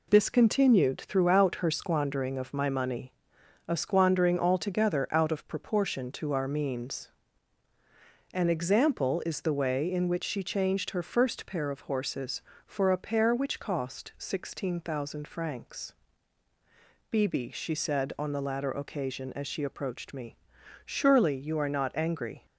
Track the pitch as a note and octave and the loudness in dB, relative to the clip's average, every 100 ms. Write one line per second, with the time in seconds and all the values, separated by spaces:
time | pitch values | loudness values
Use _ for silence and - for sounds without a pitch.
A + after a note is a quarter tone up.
0 | _ G#3 - B3 A#3 - C4+ A3 C3+ C3+ | _ 4 6 4 4 6 6 8 6 0
1 | - F#3+ F3 F#3+ F#3+ - E3+ - - D#3+ | -2 2 4 6 4 2 -2 -2 -2 0
2 | C#3+ C#3 C3 C3+ C3 C#3 C#3+ C3+ B2+ B2 | 0 -2 -2 -4 -4 -2 -2 0 -2 -4
3 | B2+ _ _ _ _ _ - E3+ - G3 | -8 _ _ _ _ _ -4 -4 2 4
4 | F#3 F#3 F3+ F3 F3 F#3 G3 F#3 G#3+ D#3 | 4 6 4 4 2 0 0 0 0 0
5 | C3 D#3+ D#3+ D#3 - D3+ - G#3 G3 - | 0 2 2 -2 -6 -10 -2 0 0 -4
6 | B2+ - D3+ C3+ C3+ D3 C#3+ B2 B2 - | -8 -6 -2 -2 -2 -2 -2 -4 -6 -10
7 | - _ _ _ _ _ _ _ _ _ | -14 _ _ _ _ _ _ _ _ _
8 | - _ _ F#3 F3 E3 E3+ G#3 D4+ - | -20 _ _ 0 0 0 2 4 4 2
9 | C3 D#3+ E3+ D#3 D#3+ C#3+ C3 C3 E3 F3+ | 0 0 -2 -2 -2 0 0 0 0 0
10 | F3+ F3 - G3+ F#3 G3+ F#3+ F#3+ - F3+ | 0 -2 -2 -6 -4 -2 0 0 -2 -6
11 | - A#3+ B3+ - - F3+ D3 C#3 - C3+ | -2 0 0 -2 -8 -4 -4 -6 -4 -4
12 | C3 C#3 B2+ - _ - _ - F#3+ F#3 | -4 -6 -8 -8 _ -20 _ 0 2 2
13 | - A3 A3+ A#3+ C#4 - - E3+ B2+ - | 0 2 2 2 -2 -4 -4 -2 -4 -8
14 | - - - F#3 - - F#3 F3 E3 D3+ | -16 -16 -6 -6 -6 -6 -4 -4 -4 -4
15 | C#3+ D3+ D3+ - E3 B2 - - - _ | -4 -8 -8 -6 -4 -6 -10 -14 -14 _
16 | _ _ _ _ _ _ _ _ - _ | _ _ _ _ _ _ _ _ -20 _
17 | _ A3 G#3 D3+ B2 - - D#3 - C#3+ | _ 0 2 0 -4 -8 -6 -4 -2 -2
18 | C3+ - D3 C#3+ C#3 C3+ C#3 - C#3+ D3 | -2 -4 -4 -2 -2 -2 -4 -4 -6 -4
19 | C3+ B2+ C3 - C#3+ - C#3+ - C#3 B2 | -4 -6 -8 -8 -8 -4 -6 -4 -6 -6
20 | - C3+ B2 _ _ - - - - - | -10 -10 -12 _ _ -20 -20 -20 -10 0
21 | C#4 C4+ E3+ C3+ C#3+ D#3 C#3+ C#3+ C3+ - | 4 6 4 0 -2 -2 0 0 0 0
22 | D#3+ E3 A#2 A2 _ | -2 -2 -6 -8 _